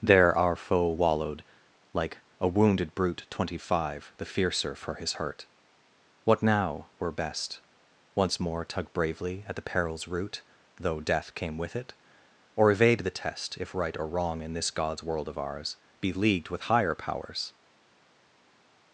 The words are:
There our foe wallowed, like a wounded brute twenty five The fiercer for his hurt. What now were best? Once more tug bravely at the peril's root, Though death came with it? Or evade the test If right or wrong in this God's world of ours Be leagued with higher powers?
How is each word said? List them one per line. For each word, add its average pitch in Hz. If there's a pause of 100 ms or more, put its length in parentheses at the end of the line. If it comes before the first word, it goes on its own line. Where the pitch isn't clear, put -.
There 90
our 87
foe 87
wallowed, 78 (500)
like 82 (220)
a 95
wounded 92
brute 90
twenty 85
five 73
The 80
fiercer 85
for -
his -
hurt. - (800)
What 110
now 98
were 87
best? - (540)
Once 95
more 82
tug -
bravely 90
at 95
the -
peril's 82
root, 90 (380)
Though 82
death 78
came 80
with 85
it? 123 (640)
Or 107
evade 113
the 90
test -
If 90
right 85
or 80
wrong 82
in 80
this 82
God's 78
world 78
of 76
ours 71 (220)
Be 95
leagued 92
with 90
higher 107
powers? - (1400)